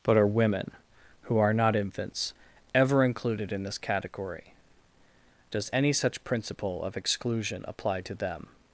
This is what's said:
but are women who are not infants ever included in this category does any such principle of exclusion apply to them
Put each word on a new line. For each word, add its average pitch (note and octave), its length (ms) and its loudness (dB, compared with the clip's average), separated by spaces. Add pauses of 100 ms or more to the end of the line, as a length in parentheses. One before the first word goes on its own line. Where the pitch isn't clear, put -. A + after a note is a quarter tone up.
but A2 140 6
are G#2 100 8
women G#2 440 2 (520)
who A#2 140 0
are G#2+ 160 4
not A2 220 4
infants G2+ 580 -4 (400)
ever C3+ 300 6
included A2+ 480 0
in G2 120 -2
this G2 140 -6
category F#2+ 640 -4 (1080)
does G#2+ 200 -4
any C#3 220 2
such - 300 -2
principle G2 600 -4
of G2 120 -6
exclusion A2 720 -4
apply F#2+ 340 -4
to G2+ 120 -10
them F2 340 -6 (260)